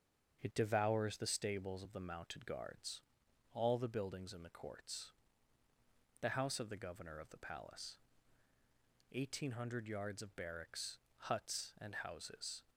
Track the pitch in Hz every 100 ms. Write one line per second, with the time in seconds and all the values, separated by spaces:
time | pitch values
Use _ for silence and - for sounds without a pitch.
0 | _ _ _ _ 104 - 110 110 107 110
1 | 107 - 110 - 107 98 95 95 95 101
2 | 90 85 85 - - 67 50 50 - -
3 | _ _ _ _ _ 117 117 120 120 113
4 | 98 92 92 92 85 - - - - -
5 | - _ _ _ _ _ _ _ _ _
6 | _ - 117 131 135 - 107 101 95 87
7 | 85 78 80 - - 73 52 - - -
8 | - - _ - _ _ _ _ _ _
9 | _ 120 135 - 147 117 120 120 110 104
10 | 101 98 104 - 87 82 82 - - -
11 | _ _ - 110 - - - - 107 101
12 | - 80 - - - - -